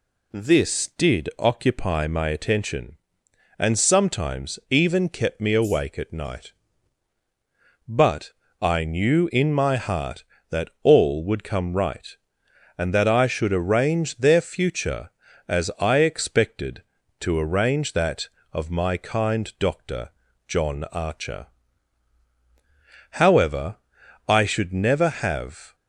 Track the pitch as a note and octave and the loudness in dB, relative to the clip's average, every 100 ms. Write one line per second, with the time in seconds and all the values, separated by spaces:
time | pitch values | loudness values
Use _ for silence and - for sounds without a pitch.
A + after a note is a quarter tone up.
0 | _ _ _ G2+ A2+ E3 G2 - - - | _ _ _ -10 4 4 4 -4 -6 0
1 | F3 F#2 D2 - A2+ - C3 - F#2+ D#2+ | 2 2 -2 0 0 2 -2 0 -2 -2
2 | D#2 D#2+ D#2+ D#2 - G#2+ - C#2+ A#1 - | 0 -2 -2 -4 -2 -2 -2 -10 -12 -20
3 | _ _ _ _ _ - A2 A2+ - F#3 | _ _ _ _ _ -4 0 2 2 2
4 | G3 - D2 C2 C#2 - _ C3+ E3+ F#3 | 2 -4 -6 -6 -10 -14 _ 2 2 0
5 | F3+ - A#2 - G#2+ A2 A2 D#2+ C#2+ - | -2 -2 -4 -2 0 0 2 0 -2 -8
6 | - E2 C#2 A#1+ - _ _ _ _ _ | -10 -8 -8 -10 -16 _ _ _ _ _
7 | _ _ _ _ _ _ _ _ - A2+ | _ _ _ _ _ _ _ _ -6 2
8 | D3 D2+ - _ _ _ F2 E2+ D#2+ E2+ | 4 2 -10 _ _ _ 0 0 -2 -2
9 | G#2+ D#3 F3 B2 D3+ C#3+ C#3 B2+ - F2 | 2 2 2 0 2 2 0 -2 -2 -4
10 | C2+ - _ _ _ D#2+ E2 _ - D3 | -4 -10 _ _ _ -6 -6 _ 6 6
11 | D2+ D2+ E2+ G#2+ - G2 F2+ F2+ F2+ - | 6 0 -4 -4 -2 -4 -2 -2 -2 -4
12 | - - _ _ _ _ _ - F2 G2+ | -18 -20 _ _ _ _ _ -6 0 2
13 | G#2 A#2 B2+ - A2 F#2 F2 A2 C#3 E3 | 4 2 2 0 0 0 0 0 2 -2
14 | D#3 - C#3 E3+ - - F3+ - E2+ A#1+ | -4 0 4 4 0 -4 -4 -2 -6 -8
15 | - _ _ - - F2+ E2+ - G2+ C3+ | -12 _ _ -20 -4 -2 -2 -2 0 2
16 | D#3+ - - - A2 - C2+ B1+ _ _ | 2 0 -2 0 0 -4 -10 -10 _ _
17 | _ _ - D#2+ D#2 F#2 A#2 D3 C#3+ E2+ | _ _ -2 -2 0 0 0 -2 -2 -2
18 | E2 C#2+ - _ _ E2+ D#2+ E2+ F2+ F2+ | -2 -4 -12 _ _ -8 -4 -2 -2 -4
19 | - A2+ A2 A2+ G#2 _ F#2 - - B1 | -4 -2 0 -2 -4 _ -2 -2 -10 -10
20 | A#1+ _ _ _ _ F2 D2+ C#2+ D#2 E2+ | -10 _ _ _ _ -2 -2 -4 -8 -6
21 | D#2+ - - G1+ A#1 _ _ _ _ _ | -8 -8 -12 -12 -14 _ _ _ _ _
22 | _ _ _ _ _ _ _ _ _ - | _ _ _ _ _ _ _ _ _ -20
23 | _ - F3 D#3+ D#2+ C#2+ D2+ - _ _ | _ 2 6 6 4 0 -6 -10 _ _
24 | - - - G#2+ G#2+ - F2+ F#2 A2 D3 | -20 -12 2 4 4 -2 -2 0 0 2
25 | E3+ - G2+ C#2+ B1 - - _ | 0 0 -4 -4 -8 -14 -20 _